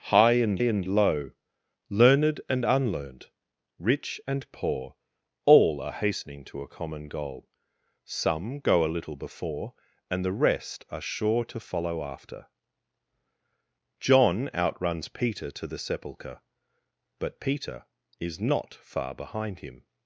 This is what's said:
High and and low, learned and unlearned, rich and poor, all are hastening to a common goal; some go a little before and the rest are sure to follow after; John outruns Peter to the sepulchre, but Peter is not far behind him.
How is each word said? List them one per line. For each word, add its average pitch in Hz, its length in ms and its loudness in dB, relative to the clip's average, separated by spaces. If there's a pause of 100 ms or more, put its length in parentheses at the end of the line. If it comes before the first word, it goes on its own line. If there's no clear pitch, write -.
High 110 280 6
and 110 260 2
and 107 260 0
low, 90 460 2 (580)
learned 139 600 4
and 127 160 0
unlearned, 90 640 0 (520)
rich 120 480 -2
and 135 240 -4
poor, 67 440 -4 (520)
all 92 340 8
are 73 120 -6
hastening 73 520 -4
to 69 160 -10
a 69 60 -8
common 78 420 -8
goal; 71 380 -8 (580)
some 95 540 -4
go 90 260 4
a 80 60 0
little 80 240 -6
before 76 580 -8 (380)
and 92 140 -2
the 92 80 0
rest 110 580 0
are 80 100 -8
sure 110 440 -2
to - 160 -10
follow 85 420 -4
after; 69 460 -12 (1500)
John 123 520 4
outruns 85 540 -2
Peter 104 460 -4
to - 140 -8
the 73 120 -8
sepulchre, 71 600 -8 (800)
but - 180 -6
Peter 135 460 -6 (340)
is 87 220 -6
not 123 340 -2
far 65 400 -8
behind 95 460 -8
him. 64 240 -14 (220)